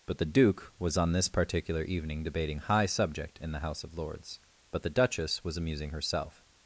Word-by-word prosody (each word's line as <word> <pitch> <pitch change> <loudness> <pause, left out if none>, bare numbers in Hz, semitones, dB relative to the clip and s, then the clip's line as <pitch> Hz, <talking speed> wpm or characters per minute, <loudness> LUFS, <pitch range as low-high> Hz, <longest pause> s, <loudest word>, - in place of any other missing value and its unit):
But - - -4
the 85 - +1
Duke 100 - +5
was 85 -4 0
on 85 -1 +4
this 90 +1 +4
particular 80 -2 0
evening 80 -3 -4
debating 80 -2 -3
high 105 +7 +4
subject 90 -5 -1
in 80 - -6
the 75 - -5
House 80 0 -5
of 80 +1 -14
Lords, 80 -1 -8 0.3
but - - -4
the - - -1
Duchess 125 -11 +2
was 85 -2 -4
amusing 75 -3 -4
herself. 75 -3 -3
80 Hz, 200 wpm, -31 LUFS, 75-90 Hz, 0.3 s, Duke